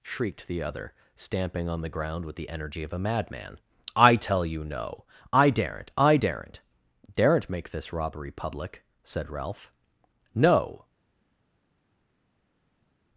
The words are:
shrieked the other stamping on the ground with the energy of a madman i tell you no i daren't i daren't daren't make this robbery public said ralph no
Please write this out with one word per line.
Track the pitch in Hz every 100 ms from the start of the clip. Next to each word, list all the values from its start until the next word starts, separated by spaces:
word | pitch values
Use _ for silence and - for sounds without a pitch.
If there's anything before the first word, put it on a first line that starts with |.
shrieked | - - 110 - -
the | 87
other | 76 69 53 _ _
stamping | - - 95 92 90 85
on | 85
the | 80
ground | 80 78 82
with | 78
the | 78 80
energy | 80 76 82
of | 78
a | 90
madman | 101 113 - - 101 104 _ _ -
i | - 120 120
tell | - 95
you | 85 80
no | 76 65 53 - _ - -
i | 131 143
daren't | 113 78 52 - -
i | 143
daren't | 151 104 58 50 - _ _ _ _ - -
daren't | 117 160 -
make | 87 -
this | 78 -
robbery | 82 78 78 71
public | - 78 73 87 - _ _
said | - 82 76
ralph | 73 71 - - _ _ _ _ _ _
no | 107 160 127 60 - _ _ _ _ _ _ _ _ _ _ _ _ _ _ _ _ _ _ _ _ _ _ _